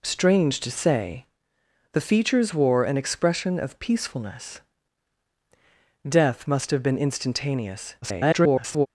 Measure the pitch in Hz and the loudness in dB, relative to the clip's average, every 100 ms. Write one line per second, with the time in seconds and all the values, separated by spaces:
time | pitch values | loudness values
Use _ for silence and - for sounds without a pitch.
0 | - - 185 196 156 - 123 - 170 127 | -8 0 2 4 2 -2 -8 -2 0 0
1 | 92 120 _ _ _ _ _ _ _ 156 | -4 -12 _ _ _ _ _ _ _ -6
2 | - 214 220 254 220 156 135 123 123 139 | 0 0 2 0 0 2 2 2 0 -2
3 | - - 170 170 185 180 135 - - 233 | -4 0 0 0 -4 -4 -6 -8 -4 -4
4 | - 131 104 123 - - _ _ _ _ | -4 -10 -12 -14 -16 -18 _ _ _ _
5 | _ _ _ _ _ _ _ _ _ _ | _ _ _ _ _ _ _ _ _ _
6 | 139 165 147 120 - 139 - 143 131 131 | 0 4 4 0 -2 -2 0 -2 0 0
7 | 143 - 131 123 143 135 104 95 - - | -2 -2 -4 -4 -4 -4 -6 -10 -16 -14
8 | - 92 147 165 170 131 123 151 143 | -4 2 2 6 6 4 0 -2 0